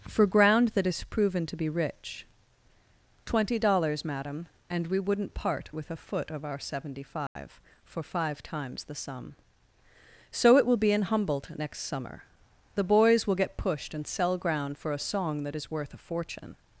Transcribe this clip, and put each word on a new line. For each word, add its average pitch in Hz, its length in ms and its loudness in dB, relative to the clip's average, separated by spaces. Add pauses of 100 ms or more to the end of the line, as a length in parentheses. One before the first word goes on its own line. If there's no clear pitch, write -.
For - 180 6
ground 208 440 6
that 185 180 0
is - 160 -2
proven 185 420 0
to 156 100 -8
be 160 140 -2
rich. - 560 -4 (1000)
Twenty 226 340 0
dollars, 175 460 2
Madam 147 420 -6 (220)
and 170 180 -2
we 190 140 0
wouldn't 196 320 -2
part - 400 -4
with 156 180 -8
a 165 60 -6
foot - 340 -6
of 151 140 -8
our 143 120 -6
seventy 139 640 -8
five - 380 -10 (240)
for - 180 -8
five 156 400 -4
times 139 440 -8
the 151 100 -10
sum. 131 400 -10 (960)
So 240 260 8
it - 80 6
will 240 120 4
be 208 160 4
in 208 80 2
Humboldt 180 560 0
next 151 240 -8
summer. - 420 -8 (520)
The 196 100 0
boys 220 420 6
will 196 80 2
get 180 220 -2
pushed - 360 -4
and 151 140 -6
sell 185 300 0
ground 147 400 -2
for 151 160 -4
a 143 60 -4
song 156 440 -2
that 143 140 -6
is - 140 -8
worth 151 220 -6
a - 40 -16
fortune. - 580 -8 (240)